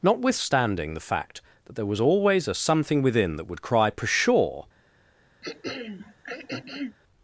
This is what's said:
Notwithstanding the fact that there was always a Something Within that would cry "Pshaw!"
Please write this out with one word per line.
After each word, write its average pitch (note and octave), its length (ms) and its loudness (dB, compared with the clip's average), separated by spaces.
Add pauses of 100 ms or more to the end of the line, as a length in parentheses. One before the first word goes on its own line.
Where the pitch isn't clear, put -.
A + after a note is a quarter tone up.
Notwithstanding B2+ 920 2
the D#2+ 40 -6
fact - 420 -6 (240)
that - 100 -18
there A2 100 -4
was G2+ 160 -2
always F#3+ 460 2
a F#2+ 80 -4
Something D#3 480 2
Within G#2+ 340 2
that D#2+ 100 -8
would F2 140 -10
cry A2 300 2
"Pshaw!" G#2 720 0 (2500)